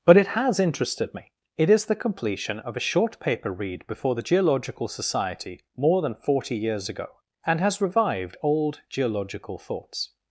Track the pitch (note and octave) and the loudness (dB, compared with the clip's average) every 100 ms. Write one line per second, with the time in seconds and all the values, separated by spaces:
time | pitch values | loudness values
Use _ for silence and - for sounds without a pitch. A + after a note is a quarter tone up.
0 | - F#3 F#3+ A3 C4 F#3+ F#3 - B2 - | 10 8 8 0 0 2 0 0 -4 -4
1 | G#2+ - - _ _ - D#3+ G#3+ - G#3+ | -6 -8 -18 _ _ -2 4 4 4 -2
2 | A3+ G3 A2 F#2+ - G#2+ A#2+ G2+ - E3+ | -2 -2 -4 -4 -6 -6 -6 -4 0 0
3 | A3 - - A#2 G2+ F#2 G2+ F2+ - A2 | 0 -2 -4 -2 -4 -4 -6 -6 -10 -4
4 | C3+ A#2 - F#3 F3+ C3+ - - A#2 - | -2 -2 2 2 4 2 -2 -8 -8 -6
5 | G2 B2+ F#2+ F2+ F#2+ F2+ _ - C#3+ F#3 | -4 -2 -4 -6 -12 -14 _ 0 2 2
6 | D3 A2 - C#3 - A#2 A2 G#2+ F#2+ G2 | 0 -4 0 0 0 -4 -2 -4 -6 -10
7 | - _ _ _ - E3 G3 F#3+ F#3+ A3+ | -12 _ _ _ -4 0 0 0 0 0
8 | G#3 G2+ F#2 - C#3+ D#3 D3+ C#3+ _ - | 0 -2 -6 -4 0 0 0 -4 _ -2
9 | B2 G#2+ F#2+ G2+ - F#2 - G2 - - | -2 -2 -4 -10 -10 -12 -8 -10 -8 -10
10 | - _ _ | -10 _ _